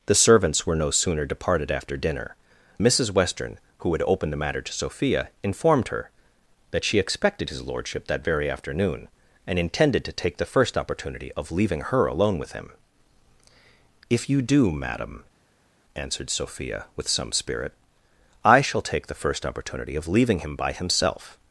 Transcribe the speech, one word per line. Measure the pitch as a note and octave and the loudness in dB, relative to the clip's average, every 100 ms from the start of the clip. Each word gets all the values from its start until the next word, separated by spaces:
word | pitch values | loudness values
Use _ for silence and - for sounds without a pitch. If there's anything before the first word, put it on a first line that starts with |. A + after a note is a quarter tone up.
| - | 4
The | |
servants | G2+ - A2+ F2+ D2+ | 4 8 8 6 0
were | - | 0
no | D#2+ D2+ | 0 2
sooner | - - D#2 | 0 0 -2
departed | C#2+ - - E2+ C#2+ | -2 -4 0 0 0
after | C#2 - | -4 -4
dinner | C#2 E2 C#2 A1+ - _ _ _ - | -4 -4 -4 -8 -16 _ _ _ 2
Missus | A2 C3+ A2+ | 2 4 2
Western, | G2 F2+ - A#1+ - _ _ | 2 2 -2 -10 -10 _ _
who | F2+ | -2
had | D#2 D2+ | 0 2
opened | - D#2+ | 0 0
the | D2 | -2
matter | D2 C2+ | -4 -4
to | - | -8
Sophia, | - - - C#3+ D2+ B1+ _ | -6 -6 -2 0 0 -2 _
informed | G2+ F#2+ E3 D3 - | -6 0 2 2 0
her, | A#1 - _ _ _ _ _ _ | -6 -10 _ _ _ _ _ _
"That | E2 | -4
she | - G#2 | 2 0
expected | - - G3+ - D#2 | 0 0 0 0 -8
his | C#2 | -6
lordship | B1+ B1 B1 - - | -6 -6 -6 -8 -4
that | C#2 | -4
very | D2+ D2+ D2 | 0 0 0
afternoon, | C2 C#2 D2+ G2 B1 - _ _ _ - | -4 -6 -2 -2 -2 -10 _ _ _ -4
and | F2+ | -2
intended | E2+ - D3+ G2+ | -2 2 4 4
to | - | -2
take | - F2+ - | -4 -4 -2
the | F2 | 0
first | C3+ B2 - | 2 2 0
opportunity | C#2+ C#2 D2+ B1 C2 | -6 -8 -8 -10 -8
of | - - | -8 -4
leaving | E2 G#2+ D#2+ | 0 0 0
her | - B2+ D2+ | -2 0 2
alone | C#2+ G#2 F2 | 2 2 2
with | B1+ | -6
him." | G#1 G1+ - _ _ _ _ _ _ _ _ _ _ _ _ _ | -10 -14 -20 _ _ _ _ _ _ _ _ _ _ _ _ _
"If | A#2+ - | 0 2
you | C#3 | 0
do, | A#2+ C#3+ A2 | 4 4 4
madam," | D2 B1+ A#1 A1 A1+ _ _ _ _ _ _ _ | 2 -4 -6 -8 -12 _ _ _ _ _ _ _
answered | - C#2+ - B1+ | -10 -8 -8 -6
Sophia, | - C2+ - C2 G1+ - - | -6 -6 -8 -8 -8 -10 -8
with | - | -4
some | - A#1 | -4 -2
spirit, | - - A#1+ C2 _ _ _ _ _ _ _ | -6 -4 -6 -6 _ _ _ _ _ _ _
"I | G#2+ B2+ | 6 6
shall | C#3 A2 | 6 -4
take | - D2+ - | -2 -6 -6
the | |
first | D2 D2 C#2 | -4 -2 -2
opportunity | C2+ A#1+ - C2 B1 C#2+ | -6 -8 -8 -8 -6 -6
of | D#2+ | 2
leaving | G2+ B2 F2+ | 2 4 2
him | D2+ C#2 | -2 -4
by | C2+ | -4
himself." | C2+ F2+ - E2+ - - - _ | -2 -2 2 0 -2 -16 -20 _